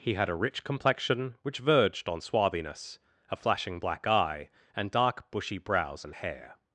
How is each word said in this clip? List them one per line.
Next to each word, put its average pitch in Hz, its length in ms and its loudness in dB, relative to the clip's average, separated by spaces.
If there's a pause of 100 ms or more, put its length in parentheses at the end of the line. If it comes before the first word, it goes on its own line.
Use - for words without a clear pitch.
He 113 140 0
had 95 140 2
a 87 40 0
rich 95 300 -2
complexion, 131 800 0
which 139 160 -6
verged 131 500 4
on 85 120 -4
swarthiness, 87 760 0 (320)
a - 60 -2
flashing 95 440 0
black 85 280 -4
eye, 78 420 2 (260)
and 104 140 -2
dark, 123 400 0
bushy 101 300 -6
brows 76 480 -2
and 73 100 -14
hair. 67 440 -10 (180)